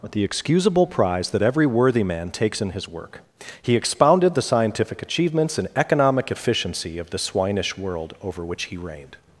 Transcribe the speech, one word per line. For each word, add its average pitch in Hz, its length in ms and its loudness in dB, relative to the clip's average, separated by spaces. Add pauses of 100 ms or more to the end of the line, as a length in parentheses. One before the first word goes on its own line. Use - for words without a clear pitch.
With - 120 -14
the 104 100 0
excusable 175 640 2
prize 92 420 0
that 98 140 0
every 143 240 4
worthy 120 360 4
man 87 280 -4
takes - 300 -2
in 98 100 -2
his 90 160 -8
work, 82 340 -16 (400)
he 120 140 2
expounded 175 580 4
the 135 80 2
scientific 113 600 0
achievements 156 580 0
and - 160 -2
economic 135 560 2
efficiency 87 680 -4
of 85 140 -8
the 92 80 -6
swinish 101 580 -2
world 90 440 -6
over 87 220 -8
which 85 220 -8
he 92 120 -12
reigned. 78 400 -14 (240)